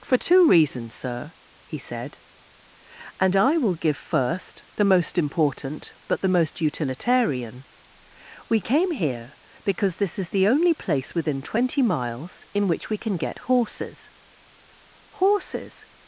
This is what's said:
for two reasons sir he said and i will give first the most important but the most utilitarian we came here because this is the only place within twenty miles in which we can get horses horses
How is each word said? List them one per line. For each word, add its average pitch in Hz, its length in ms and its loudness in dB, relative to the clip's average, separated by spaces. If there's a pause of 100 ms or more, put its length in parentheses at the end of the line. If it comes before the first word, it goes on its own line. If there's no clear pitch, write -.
for - 140 2
two 359 300 6
reasons 143 460 2
sir 127 420 -6 (300)
he 147 140 -8
said 123 400 -8 (1000)
and 190 160 2
i 269 220 4
will 214 160 2
give 156 220 0
first - 680 -2 (120)
the 208 80 2
most 185 340 2
important 147 760 -2 (140)
but - 160 -2
the 185 60 0
most 180 320 0
utilitarian 135 1040 -2 (840)
we 226 120 2
came 349 320 2
here 127 440 -4 (280)
because 190 320 0
this - 220 -2
is 180 120 -4
the 190 160 2
only 320 260 4
place - 420 -2
within 143 280 -2
twenty 247 400 0
miles 135 720 -2
in 202 140 0
which 160 200 -2
we 214 80 -2
can 202 200 -4
get - 240 -4
horses - 720 -4 (1000)
horses - 760 -2 (220)